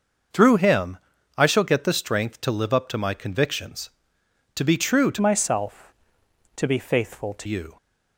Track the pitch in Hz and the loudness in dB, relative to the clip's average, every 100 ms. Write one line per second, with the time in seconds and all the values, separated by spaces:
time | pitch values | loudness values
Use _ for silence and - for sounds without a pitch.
0 | _ _ _ - 240 214 196 120 90 92 | _ _ _ 4 6 6 4 2 -2 -12
1 | _ _ _ - 151 214 180 143 - - | _ _ _ 0 2 2 2 0 0 -4
2 | - 107 113 - - 107 107 127 - 110 | -2 -2 -2 -4 -4 -2 0 0 -2 -6
3 | 101 98 104 95 147 - - - - _ | -4 -6 -6 -2 -2 -2 -10 -14 -16 _
4 | _ _ _ _ _ - 143 165 - 262 | _ _ _ _ _ -4 -2 0 0 0
5 | 233 - 208 202 - 107 104 - - _ | 0 0 0 0 -2 -4 -4 -14 -20 _
6 | _ _ _ _ _ - 139 131 - 131 | _ _ _ _ _ -6 -2 -2 0 -2
7 | 107 - 107 101 104 101 80 - _ _ | -2 -10 -12 -10 -8 -8 -8 -18 _ _
8 | _ | _